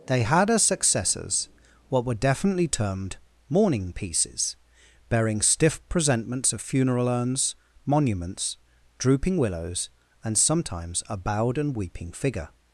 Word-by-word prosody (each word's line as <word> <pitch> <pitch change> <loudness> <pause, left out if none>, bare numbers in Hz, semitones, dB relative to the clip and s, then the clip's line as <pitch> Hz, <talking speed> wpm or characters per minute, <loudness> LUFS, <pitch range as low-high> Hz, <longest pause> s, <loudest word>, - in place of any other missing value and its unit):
They 130 -3 +1
had 175 - +3
as 225 -3 +5
successors 190 - +3 0.4
what 125 -2 0
were 125 -1 -2
definitely 175 - +1
termed 95 - -4 0.3
"mourning 145 - +1
pieces," 90 -8 -1 0.5
bearing 110 -2 0
stiff 155 -1 +4
presentments 130 -7 +1
of 110 - -8
funeral 125 0 0
urns, 125 +2 0 0.3
monuments, 105 - -1 0.4
drooping 140 +8 +1
willows, 90 - -3 0.3
and 110 -2 -1
sometimes 90 - +2
a 105 - -6
bowed 105 +7 -2
and 145 -3 -2
weeping 85 -4 -9
figure. 135 +5 -5
125 Hz, 125 wpm, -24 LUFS, 100-145 Hz, 0.5 s, as